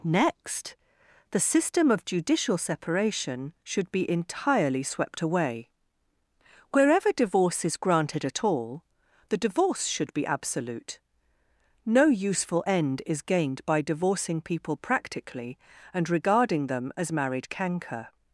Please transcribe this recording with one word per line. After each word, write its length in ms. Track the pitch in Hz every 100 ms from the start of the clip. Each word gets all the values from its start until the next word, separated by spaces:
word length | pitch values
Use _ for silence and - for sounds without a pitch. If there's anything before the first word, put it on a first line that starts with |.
Next, 720 | 170 175 311 - - - - - _ _ _ _ _
the 100 | 196
system 520 | - 311 - 359 311
of 140 | 208
judicial 520 | - 180 165 320 - 180
separation 960 | - 160 - 180 214 - - 123 139 _
should 280 | - - 180
be 180 | 190 -
entirely 720 | 170 170 - - 262 147 131
swept 400 | 135 - - -
away. 480 | 165 175 147 117 120 _ _ _ _ _ _ _ _ - _
Wherever 400 | 277 277 349 415
divorce 520 | - 226 196 180 -
is 140 | 165 -
granted 480 | 185 165 151 147
at 180 | 262 -
all, 400 | 220 147 113 143 _ _ _ _ _
the 80 | 196
divorce 480 | 226 254 381 -
should 260 | - - 156
be 120 | 151
absolute. 760 | 143 143 - 147 120 117 - - _ _ _ _ _ _ _ _
No 220 | 220 240 311
useful 560 | 214 196 180 - 170 196
end 360 | 190 147 131 -
is 160 | 151
gained 440 | - 185 147 131 -
by 160 | 156
divorcing 580 | 147 156 185 196 - 165
people 380 | - 170 - 151
practically 800 | - 254 - - - 127 120 - _ - -
and 160 | 185 165
regarding 580 | 170 196 214 247 160 135
them 240 | 127 127 -
as 160 | 160
married 380 | 156 135 131 -
canker. 600 | - 185 175 - 117 113 _ _